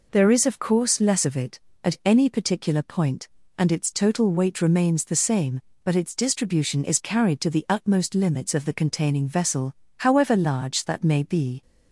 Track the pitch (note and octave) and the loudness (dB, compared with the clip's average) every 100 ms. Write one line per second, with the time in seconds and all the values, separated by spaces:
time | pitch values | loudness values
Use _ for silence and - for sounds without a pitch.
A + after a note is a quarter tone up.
0 | _ G3+ G3 A#3+ C4+ - - A3+ A#3+ - | _ 4 4 4 2 -2 0 0 0 0
1 | G#3 G3 C#3+ C3+ B2 - - - F3+ - | 2 2 0 -2 -6 -10 -20 -6 -4 -2
2 | F#3+ A#3 C4+ - - F3 - D3+ - - | 2 4 4 0 -2 -2 0 -2 -2 -2
3 | D3 C3 - - - - F3+ E3+ - - | -2 -2 -10 -20 -18 -2 0 0 -4 0
4 | G3+ G#3+ G#3+ E3+ F#3 - E3 F3 F3 D#3+ | 0 2 0 2 -2 0 2 2 2 0
5 | - D#3+ - A3 C3+ B2+ - - - F3+ | -2 -4 0 0 -2 -4 -10 -8 -2 -2
6 | E3+ - C4 - G#3 E3 C#3+ C#3+ - - | -2 -4 -4 -2 -2 -2 0 -2 -2 -4
7 | - A3+ A3+ C#3 F3 D#3 - G#3 - G3 | -2 0 0 0 0 -2 0 -2 2 0
8 | F3 F#3+ F#3+ B2+ - D#3 D3 - D#3 - | 0 0 0 -2 -2 -4 -4 -2 -4 0
9 | D3+ C#3+ C#3 F3+ E3+ C#3 C3 - - _ | 0 0 0 -2 -2 -4 -6 -10 -20 _
10 | C4 C#4 C#4+ G#3 E3 C3 C3 - - E3 | 2 2 2 2 0 -2 -4 -6 -6 -2
11 | E3 D3 D3 F3 C3 B2+ _ _ _ | 0 0 0 -2 -2 -6 _ _ _